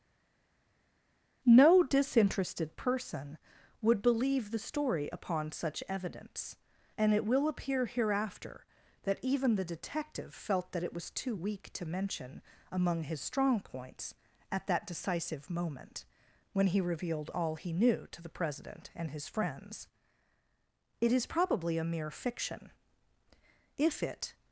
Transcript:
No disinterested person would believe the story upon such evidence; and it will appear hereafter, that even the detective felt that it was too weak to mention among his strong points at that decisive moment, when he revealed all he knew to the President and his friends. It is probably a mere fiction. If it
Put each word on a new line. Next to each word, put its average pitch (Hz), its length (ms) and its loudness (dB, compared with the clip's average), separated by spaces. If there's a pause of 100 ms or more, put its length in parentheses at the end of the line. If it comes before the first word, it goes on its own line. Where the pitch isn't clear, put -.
(1400)
No 285 380 12
disinterested 214 920 2
person 151 600 -4 (440)
would 214 200 4
believe 240 500 2
the 220 80 -2
story 220 520 -2
upon 156 400 -4
such - 380 -6
evidence; - 680 -8 (420)
and 214 160 4
it 208 120 2
will 269 240 2
appear 269 360 -2
hereafter, 214 800 -4 (380)
that 196 180 0
even 254 360 2
the 190 80 -2
detective 160 680 -8
felt - 380 -4
that 170 140 -2
it - 80 -6
was - 180 -10
too - 240 -4
weak 196 400 -6
to 170 140 -8
mention 165 560 -6 (300)
among 175 320 2
his 151 160 -4
strong 269 400 0
points - 540 -12 (360)
at 190 160 -4
that 180 180 0
decisive 165 640 -4
moment, 170 540 -6 (480)
when 196 160 2
he 185 140 2
revealed 165 500 -2
all 160 240 -2
he 170 160 -6
knew 170 400 2
to - 100 -14
the 165 80 -12
President - 640 -6
and 160 180 -6
his 143 180 -10
friends. - 580 -6 (1120)
It 233 120 2
is 247 160 0
probably 180 500 0
a 165 60 -2
mere 165 260 -4
fiction. - 640 -8 (1040)
If 302 240 2
it - 320 -6 (180)